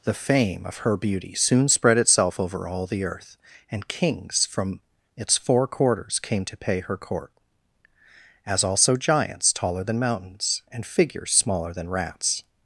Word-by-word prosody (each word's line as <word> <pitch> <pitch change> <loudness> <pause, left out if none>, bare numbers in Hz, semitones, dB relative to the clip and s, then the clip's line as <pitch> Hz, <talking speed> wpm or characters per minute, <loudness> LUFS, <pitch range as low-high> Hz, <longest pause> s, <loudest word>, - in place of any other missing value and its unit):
The 110 - -1
fame 105 -10 0
of 90 - -10
her 110 -3 -1
beauty 95 -2 -5
soon 130 +2 +4
spread 120 -4 +6
itself 90 -6 +5
over 95 -1 -5
all 90 +1 -6
the 100 0 -5
earth, 90 -3 -9 0.3
and - - -9
kings - - 0
from 95 -1 -6 0.4
its - - +3
four 130 +2 +1
quarters 125 -8 -1
came 105 -5 -4
to - - -10
pay 95 -3 -3
her 90 - -7
court; - - -9 1.1
as 100 0 +1
also 95 +7 +5
giants 150 +2 +2
taller 90 +1 -4
than 115 +3 -3
mountains, 105 -5 -2
and - - -10
figures - - -1
smaller 85 -3 +3
than 85 -1 -10
rats. 95 -1 -2
95 Hz, 160 wpm, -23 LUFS, 90-120 Hz, 1.1 s, spread